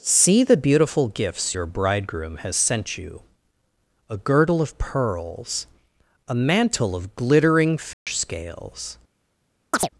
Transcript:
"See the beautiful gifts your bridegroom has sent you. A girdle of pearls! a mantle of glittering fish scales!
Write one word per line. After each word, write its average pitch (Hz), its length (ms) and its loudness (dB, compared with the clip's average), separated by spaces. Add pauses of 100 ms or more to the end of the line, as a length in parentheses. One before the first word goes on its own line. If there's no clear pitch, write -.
"See 214 400 4
the 254 140 6
beautiful 143 520 2
gifts - 500 -4
your 90 140 -4
bridegroom 95 720 -2
has 92 180 -6
sent - 420 -2
you. 82 240 -14 (880)
A 110 60 -6
girdle 156 440 2
of 147 160 -4
pearls! 95 920 -4 (580)
a 127 80 -4
mantle 135 600 0
of 90 180 -8
glittering 160 640 4
fish - 400 -10
scales! - 800 -10 (1000)